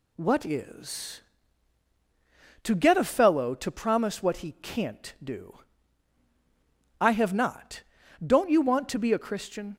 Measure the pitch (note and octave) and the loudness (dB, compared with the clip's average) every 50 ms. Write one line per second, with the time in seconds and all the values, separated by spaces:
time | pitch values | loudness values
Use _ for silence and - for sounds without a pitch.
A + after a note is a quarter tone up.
0 | _ _ _ - E3 F3+ C4 D4+ - D#3+ D3+ C3 - - - - - - - - | _ _ _ -4 0 0 0 0 0 -2 -4 -4 -4 -8 -18 -18 -14 -12 -12 -12
1 | - - - - _ _ _ _ _ _ _ _ _ _ _ _ _ _ _ _ | -12 -14 -16 -18 _ _ _ _ _ _ _ _ _ _ _ _ _ _ _ _
2 | _ _ _ _ _ _ _ _ _ - _ _ _ - A3 E3+ - D#4 F4+ F#4 | _ _ _ _ _ _ _ _ _ -20 _ _ _ -2 0 4 6 6 6 6
3 | A#3+ - - - A#3+ G3+ E3 C#3+ B2 A#2+ B2+ - - G#3 - - - A3+ A3 A#3 | 2 0 2 6 6 6 6 4 0 -2 -4 -4 -6 -8 -8 -4 -2 0 0 2
4 | A#3 G#3 - - - F3+ E3+ - - D#3+ C3+ _ - - - A#3 G3 A#2+ G#2+ - | 0 -2 -4 -2 -2 -2 -2 -2 -8 -12 -12 _ -16 -8 -6 -4 -4 -4 -6 -12
5 | - - - _ D3 C3 A#2+ F#2+ F#2+ F#2+ - - _ _ _ _ _ _ _ _ | -18 -20 -18 _ -10 -10 -10 -10 -12 -16 -20 -20 _ _ _ _ _ _ _ _
6 | _ _ _ _ _ _ _ _ _ _ _ _ _ _ _ _ _ _ _ _ | _ _ _ _ _ _ _ _ _ _ _ _ _ _ _ _ _ _ _ _
7 | F#3+ A3+ A3+ G#3+ A3+ F#3 F#3+ G#3 B3+ E3+ - - - _ - - _ _ _ _ | 2 2 4 4 0 0 2 -2 -2 -2 -4 -10 -18 _ -18 -18 _ _ _ _
8 | _ - - - E3 C#3+ B3 D4 G4 F4+ D4+ D#4+ C#4 C4 B3 F#3 - - - A#3 | _ -20 -16 -14 2 4 4 4 4 4 2 4 4 2 0 0 -2 -4 -6 -2
9 | A3 A#3 G#3+ - - - G#3 G3 - - - G#3+ G#3 G3+ G3+ | 0 0 0 0 -2 -6 -8 -8 -8 -12 -14 -12 -12 -12 -12